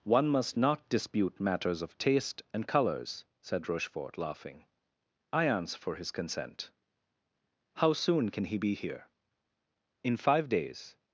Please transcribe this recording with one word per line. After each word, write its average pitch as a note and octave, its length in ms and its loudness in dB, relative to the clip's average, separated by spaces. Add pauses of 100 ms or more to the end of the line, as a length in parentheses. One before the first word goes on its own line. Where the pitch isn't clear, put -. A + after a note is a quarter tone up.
"One B2 240 4
must C3+ 300 0
not C#3 340 2
dispute G#2 520 0
matters F2+ 400 0
of - 160 -8
taste - 440 0 (120)
and A2 160 -4
colors," E2 560 0 (160)
said F2+ 260 -4
Rochefort, D#2+ 500 -6
laughing. D2+ 460 -8 (720)
"I D#3+ 120 2
answer G2 320 0
for E2 200 -6
his F2 160 -10
consent." D2 580 -6 (1040)
"How D#3+ 180 4
soon D3+ 340 2
can G2+ 160 -2
he G2+ 140 -2
be G#2 180 0
here?" - 320 -8 (960)
"In A#2+ 140 2
five D3 320 4
days." D2+ 480 -2 (160)